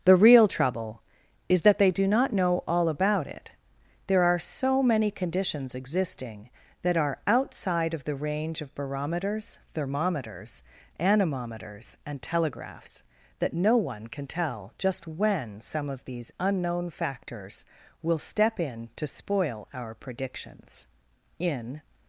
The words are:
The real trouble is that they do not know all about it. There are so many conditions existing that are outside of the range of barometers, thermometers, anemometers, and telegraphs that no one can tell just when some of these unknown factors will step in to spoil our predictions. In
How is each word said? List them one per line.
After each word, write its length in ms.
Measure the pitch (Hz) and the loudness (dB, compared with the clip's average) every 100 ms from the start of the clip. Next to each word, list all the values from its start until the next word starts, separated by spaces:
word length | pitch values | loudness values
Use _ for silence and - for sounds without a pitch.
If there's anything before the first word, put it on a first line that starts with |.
The 120 | - | 8
real 320 | 185 220 240 214 | 8 10 10 8
trouble 540 | - 135 123 110 110 _ _ _ _ _ | 2 0 0 -8 -10 _ _ _ _ _
is 140 | 180 | 4
that 160 | 214 202 | 6 6
they 140 | 196 | 4
do 160 | 180 196 | 4 2
not 260 | 214 269 | 2 2
know 300 | 196 180 180 - | 2 2 0 0
all 220 | 175 170 | 0 0
about 380 | 147 196 202 135 | 2 2 2 -2
it. 240 | - - - _ _ _ _ - | -10 -16 -20 _ _ _ _ 2
There 160 | 190 | 4
are 160 | 175 175 | 4 2
so 420 | - - 262 262 | 0 0 2 2
many 300 | 254 220 214 | 4 4 2
conditions 640 | - 180 175 196 147 131 | 0 -2 0 0 -2 -4
existing 760 | 127 131 165 185 - 123 104 107 - - _ | -6 -2 0 0 -4 -8 -10 -16 -20 -20 _
that 160 | 180 165 | 0 2
are 220 | 147 127 - | 0 -2 2
outside 680 | 240 277 - 196 170 165 | 2 2 -2 0 0 0
of 120 | 156 | -2
the 100 | 151 | -4
range 460 | 139 151 151 160 156 | -4 -2 -2 -4 -6
of 120 | 143 | -8
barometers, 840 | - 139 139 147 170 196 214 - - _ | -6 -6 -4 -2 -2 -2 -4 -6 -10 _
thermometers, 880 | 165 135 143 175 165 117 90 107 - _ - - - | -4 -2 0 0 -2 -6 -12 -10 -12 _ -20 -20 -4
anemometers, 1000 | 180 214 175 135 120 113 104 104 - - | 2 2 2 -2 -6 -8 -10 -8 -8 -8
and 160 | - 143 | -8 -6
telegraphs 800 | - 170 160 117 107 - - - _ _ _ _ | -2 0 0 -4 -12 -12 -10 -12 _ _ _ _
that 140 | 165 | -4
no 240 | 165 196 240 | 0 2 2
one 320 | 156 107 113 | 0 -6 -10
can 180 | - 139 | -10 -6
tell 480 | 175 160 113 98 - | -4 -4 -4 -10 -2
just 280 | 190 185 - | -2 -2 -8
when 540 | 160 214 185 117 104 | -2 0 0 -4 -8
some 300 | - 156 143 | -4 -4 -4
of 160 | 135 - | -6 -8
these 260 | 123 117 - | -8 -10 -4
unknown 500 | 185 196 175 175 175 | -2 0 0 -2 -4
factors 760 | - 151 131 - 117 95 - - - - _ | -4 -6 -6 -10 -10 -10 -12 -14 -20 -20 _
will 160 | 160 160 | -2 0
step 420 | - - 220 - | 0 2 2 2
in 280 | 151 113 113 - | -4 -4 -10 -4
to 100 | 151 | 0
spoil 640 | - - 202 156 110 - | 0 0 0 0 -2 -10
our 200 | 131 117 | -10 -10
predictions. 920 | 113 - 120 131 - 117 - - - - _ _ _ _ _ | -10 -12 -6 -6 -6 -12 -16 -14 -14 -14 _ _ _ _ _
In 440 | 175 135 113 151 _ _ | -2 -2 -6 -10 _ _